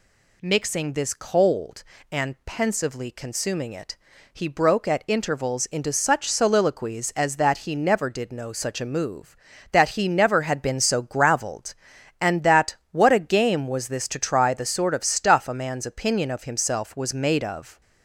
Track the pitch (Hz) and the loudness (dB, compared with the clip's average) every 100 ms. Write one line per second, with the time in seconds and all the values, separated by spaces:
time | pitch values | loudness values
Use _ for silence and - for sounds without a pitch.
0 | _ _ _ _ 180 202 - 170 151 143 | _ _ _ _ 0 0 0 -4 -2 -2
1 | 139 - - 170 190 117 73 - - - | -4 -6 0 4 4 4 -6 -16 -20 -20
2 | _ 147 135 135 - - 226 202 156 131 | _ -4 -4 -8 -12 -2 -2 0 -4 -6
3 | 123 - 127 - 196 180 120 95 - - | -12 -10 -10 -6 -4 -4 -6 -10 -14 -18
4 | _ _ _ - 165 143 160 208 - 147 | _ _ _ -8 -8 2 2 2 0 -2
5 | - 220 190 143 127 123 - 156 147 143 | 0 -4 -2 -4 -4 -4 -4 -4 -4 -4
6 | - 294 - - 220 214 196 - 117 113 | 0 0 0 0 4 4 2 -2 -8 -6
7 | 120 - 143 139 143 139 - 147 160 214 | -6 -2 -4 2 2 2 -4 -2 0 0
8 | 131 123 120 120 117 113 123 - 123 151 | 0 -6 -10 -10 -10 -6 -6 -4 -4 -4
9 | 139 80 - _ _ - - 180 151 - | -4 -8 -18 _ _ -20 2 4 4 2
10 | 190 175 214 190 151 143 135 131 131 123 | 0 4 4 4 0 -2 -2 0 0 0
11 | 123 135 143 156 107 64 - - - - | -2 2 4 4 -2 -12 -16 -20 -20 -20
12 | - _ 180 175 160 160 156 - _ 156 | -20 _ 0 2 6 6 4 -8 _ 4
13 | 233 240 156 196 233 165 135 131 123 131 | 4 4 2 2 2 0 -2 -6 -6 -6
14 | - 139 - 135 127 127 123 - 180 147 | -6 -6 0 4 4 2 -4 0 0 0
15 | - - 202 156 - 127 131 127 120 - | -2 0 4 4 2 -8 -6 -6 -10 -6
16 | 214 220 139 127 - 120 - 117 107 - | -2 -2 -2 -6 -6 -4 -2 -2 -4 -6
17 | 131 131 139 156 107 85 - - _ _ | -6 -2 0 0 -2 -10 -14 -20 _ _